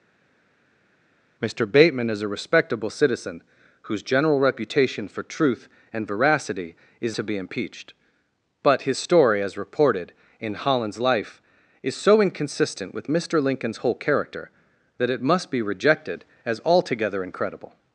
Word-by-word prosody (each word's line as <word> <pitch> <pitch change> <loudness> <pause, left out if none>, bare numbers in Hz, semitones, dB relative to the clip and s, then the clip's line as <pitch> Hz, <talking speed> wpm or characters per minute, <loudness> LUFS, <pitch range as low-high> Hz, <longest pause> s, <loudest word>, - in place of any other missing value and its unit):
Mister 120 - -2
Bateman 130 0 +6
is 105 -2 -4
a 105 - -3
respectable 115 0 0
citizen, 115 - -1 0.4
whose 105 -4 -6
general 135 +4 +3
reputation 130 -2 +1
for - - -9
truth - - -1 0.2
and 110 -1 -5
veracity 100 - 0 0.3
is 115 -3 -4
to - - -3
be 105 -2 -4
impeached; 95 -2 -8 0.7
but - - +4
his 130 -2 -1
story, 110 - +4
as 95 -3 -6
reported - - 0 0.3
in 110 -2 -6
Holland's 120 -7 -1
Life, 130 0 0 0.4
is 130 0 -4
so 210 +9 +6
inconsistent 155 -5 -2
with - - -10
Mister 165 +1 +1
Lincoln's 130 -5 -2
whole - - 0
character, - - -2 0.5
that 125 0 +1
it 130 - -3
must 175 +6 +1
be 130 -3 -1
rejected 140 +10 0 0.2
as 115 -2 -3
altogether 115 - +1
incredible. 90 - -8
125 Hz, 135 wpm, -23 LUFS, 105-150 Hz, 0.7 s, Bateman